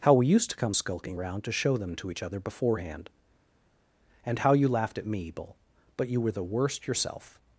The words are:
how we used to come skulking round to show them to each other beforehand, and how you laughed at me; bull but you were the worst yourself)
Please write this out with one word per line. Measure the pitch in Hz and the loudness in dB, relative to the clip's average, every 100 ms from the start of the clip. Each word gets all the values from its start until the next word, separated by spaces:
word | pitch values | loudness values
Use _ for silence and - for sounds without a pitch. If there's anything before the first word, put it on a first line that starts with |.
how | 151 | 8
we | 131 | 6
used | 127 220 - | 6 4 2
to | |
come | - 117 | -2 -2
skulking | 98 - 87 90 | -2 -4 -8 -6
round | 90 92 95 | -6 -6 -6
to | 117 | -4
show | - 139 127 | -2 0 0
them | 95 | -2
to | 82 92 | -6 -8
each | 85 | -8
other | 87 98 | -6 -6
beforehand, | 101 - 123 98 87 76 78 _ _ _ _ _ _ _ _ _ _ _ | -8 0 0 0 -4 -10 -14 _ _ _ _ _ _ _ _ _ _ _
and | - 117 | -4 2
how | 135 | 4
you | 143 139 | 6 4
laughed | 117 110 - | 2 0 -4
at | 98 | -6
me; | 104 82 | -6 -6
bull | 80 85 - _ _ _ - | -10 -12 -16 _ _ _ -6
but | 127 | -2
you | 123 | 0
were | 113 | 0
the | 101 | -2
worst | 90 113 139 - - | -4 0 0 -2 -4
yourself) | 123 - - - - _ | -4 -4 -8 -16 -20 _